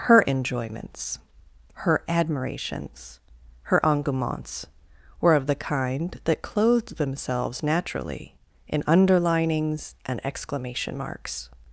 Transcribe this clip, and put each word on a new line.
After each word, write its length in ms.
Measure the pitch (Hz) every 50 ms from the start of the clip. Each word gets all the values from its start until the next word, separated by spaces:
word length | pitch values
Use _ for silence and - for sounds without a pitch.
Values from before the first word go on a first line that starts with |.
| -
Her 180 | - 233 226 -
enjoyments, 920 | - 135 131 123 - 131 120 117 113 110 113 - - - - - - - - - _ _ - - - - - - - -
her 300 | - - 185 160 - - -
admirations, 1080 | 160 170 165 160 151 135 127 120 - - - - - - - - - - - - - _ _ - - - - - - - -
her 140 | - - - -
engouements 840 | 156 151 143 143 147 131 131 127 - - - - - - - - - - - - - - - - - - -
were 140 | - 175 160
of 100 | 143 131
the 100 | 143 143
kind 640 | - - - 151 135 131 127 131 143 165 180 - - -
that 180 | - 165 -
clothed 560 | - - - 208 214 233 240 240 226 - -
themselves 640 | - 151 135 135 135 - - 127 123 120 120 123 -
naturally 720 | - 147 156 175 180 - - - 65 - 67 - - - - _ _ _ _ _ _
in 140 | - - 147 -
underlinings 1080 | - 165 180 190 185 185 175 175 170 165 165 165 160 160 156 156 156 156 151 - - - _ _
and 200 | - 127 117 -
exclamation 680 | 139 - - - - - 139 127 123 127 - - - -
marks. 540 | 139 135 - - - - - - - - - - - - -